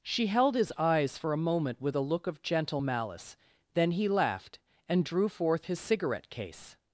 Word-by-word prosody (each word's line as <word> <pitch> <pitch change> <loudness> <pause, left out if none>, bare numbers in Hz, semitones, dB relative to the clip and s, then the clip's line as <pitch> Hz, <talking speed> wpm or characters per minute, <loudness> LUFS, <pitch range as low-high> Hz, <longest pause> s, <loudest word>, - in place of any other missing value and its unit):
She 230 -2 0
held 250 +6 +4
his 225 -4 +1
eyes 155 -4 +2
for 155 -1 -3
a - - 0
moment 155 -6 -1
with 145 +1 -2
a 140 - +1
look 165 +6 -2
of 165 -4 -6
gentle 160 -4 -1
malice; 120 -6 -4 0.4
then 170 0 +3
he 205 +3 0
laughed, 190 - 0 0.3
and 175 0 +2
drew 185 +8 +1
forth 165 -4 -1
his 180 -2 -4
cigarette 220 +4 -1
case. - - -11
165 Hz, 190 wpm, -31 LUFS, 145-185 Hz, 0.4 s, held